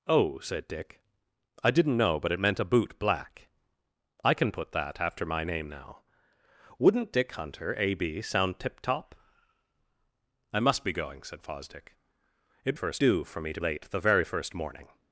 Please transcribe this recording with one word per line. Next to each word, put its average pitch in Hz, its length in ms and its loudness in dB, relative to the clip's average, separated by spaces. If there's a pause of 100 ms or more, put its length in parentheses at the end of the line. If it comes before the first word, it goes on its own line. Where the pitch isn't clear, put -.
"Oh," 90 320 4
said - 280 -6
Dick, - 360 -10 (600)
"I 117 60 6
didn't 143 280 4
know 90 220 2
but 82 120 -2
it 87 80 0
meant 98 200 2
A 107 60 0
Boot 113 320 2
black. - 520 -4 (760)
I 127 100 6
can 120 180 2
put 82 200 -8
that 73 280 -4
after 85 280 -2
my 80 160 -2
name 80 260 -4
now. 73 320 -16 (800)
Wouldn't 202 320 4
Dick 123 220 -2
Hunter, 82 440 -6
A 98 160 2
B, 87 300 -4
sound 95 360 0
tip - 220 -8
top?" 143 320 -4 (1400)
"I 107 80 0
must 127 240 2
be 95 100 -2
going," 71 280 -6
said - 220 -14
Fosdick. - 540 -12 (680)
"It 139 120 -4
first 90 300 -2
do 98 260 4
for - 160 -8
me 78 100 -6
to 80 100 -6
late 82 320 -4
the 98 100 -4
very 101 240 4
first 80 300 -6
morning." 78 340 -8 (240)